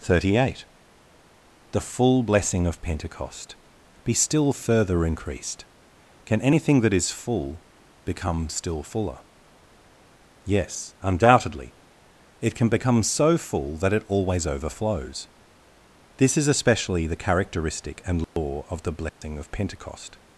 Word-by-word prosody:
Thirty 95 +2 +3
eight, 125 +3 +1 1.1
the - - 0
full 130 0 +3
blessing 100 -4 +2
of 85 0 -3
Pentecost 80 -3 -9 0.5
be 120 - +1
still 145 +2 +4
further 105 -9 +1
increased? 80 -1 -6 0.6
Can 110 0 0
anything 140 +1 +5
that 115 -3 +3
is 90 -2 +3
full 75 +6 -6 0.4
become 80 -3 -4
still 80 0 -5
fuller? 105 +8 -6 1.3
Yes: - - -2
undoubtedly. 95 - +4 0.6
It 115 -1 -1
can 115 -1 +2
become 120 -1 +3
so 155 +10 +4
full 75 - -5
that 95 0 +1
it 110 +1 0
always 95 -4 0
overflows. 70 - -5 0.9
This 130 +1 +4
is 150 -2 +3
especially 110 - +3
the 80 +1 -6
characteristic 90 -4 -2
and 85 -2 -2
law 75 -4 -5
of - - -8
the - - -4
blessing 75 -1 -10
of 70 - -13
Pentecost. - - -9
95 Hz, 125 wpm, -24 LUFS, 80-115 Hz, 1.3 s, anything